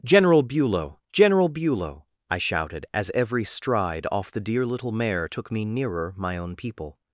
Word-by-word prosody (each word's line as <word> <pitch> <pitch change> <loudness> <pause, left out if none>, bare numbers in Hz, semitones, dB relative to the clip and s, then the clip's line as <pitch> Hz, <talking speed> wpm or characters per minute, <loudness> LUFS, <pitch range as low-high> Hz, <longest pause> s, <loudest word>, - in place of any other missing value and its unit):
"General 180 -4 +8
Bulow! 120 - -1
General 195 -3 +6
Bulow!" 100 - -3 0.2
I - - -1
shouted, 80 -1 -2
as 105 -1 0
every 125 -1 0
stride 100 -6 -1
off 100 -2 -3
the - - -5
dear 115 +5 -1
little 125 0 -4
mare 110 -6 -1
took - - -8
me 110 -1 -3
nearer 105 -8 -4
my 90 -2 -4
own 85 +1 -8
people. 95 - -11
110 Hz, 170 wpm, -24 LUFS, 90-130 Hz, 0.2 s, General